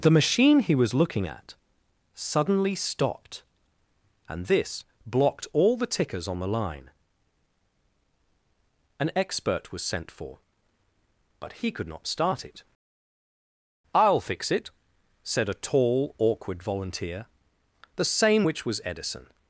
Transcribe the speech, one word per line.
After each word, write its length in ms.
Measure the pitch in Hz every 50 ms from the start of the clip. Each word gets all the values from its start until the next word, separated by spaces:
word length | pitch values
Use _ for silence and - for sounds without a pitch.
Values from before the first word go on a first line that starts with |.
The 80 | - 160
machine 520 | 160 156 143 - - - 254 294 294 285
he 120 | 208 - 156
was 220 | 131 120 107 123
looking 320 | 131 170 - - 104 95
at 260 | 80 64 - _ - - _ _ _ _ _ _ _ _ _ _ _ _
suddenly 580 | - - - - 151 151 185 196 196 196 196 196
stopped, 720 | - - - - - 147 120 - - _ - - - _ _ _ _ _ _ _ _ _ _ _ _ _ _ _ _ _
and 200 | - 80 87 90
this 360 | 95 196 175 - - - - - _ _ _ _
blocked 400 | 113 104 127 139 139 - - - - -
all 240 | 147 175 214 247
the 80 | 233 247
tickers 420 | - - - 160 - - 92 85
on 120 | 98 90 90
the 80 | 90
line. 420 | 95 107 117 107 87 76 69 65 - _ _ _ _ _ _ _ _ _ _ _ _ _ _ _ _ _ _ _ _ _ _ _ _ _ _ _ _ _ _ _ _ _ _ _ _ _ _ _ _ _ -
An 120 | 143 160 -
expert 560 | 185 190 - - - _ 113 92 82 - -
was 100 | - 87
sent 260 | - - - 87 80 -
for, 300 | - - 80 65 65 _ _ _ _ _ _ _ _ _ _ _ _ _ _ _ _ _ _ _ _ _
but 140 | - - -
he 180 | - - 226
could 160 | - - 95 78
not 180 | 78 78 _
start 380 | - - - 160 185 - - -
it. 180 | - _ - _ _ _ _ _ _ _ _ _ _ _ _ _ _ _ _ _ _ _ _ _ _ _ _ _ _
"I'll 280 | - 175 214 208 180 120
fix 320 | - - 95 - - -
it," 180 | 180 - - - _ _ _ _ _ _ _ _ _ _ _
said 240 | - - 127 110 98
a 60 | 95
tall, 600 | _ - - - 139 127 120 123 131 139 - - -
awkward 440 | 113 113 110 - - - 92 87
volunteer, 640 | - 110 98 98 95 92 - - 95 85 85 98 113 _ _ _ _ _ _ _ _ _ _ _ - _ _
the 80 | - 170
same 420 | - - - 226 214 214 220 202
which 220 | 165 113 - -
was 160 | 123 107 - -
Edison. 440 | 90 82 80 78 - - 64 65 - _ _ _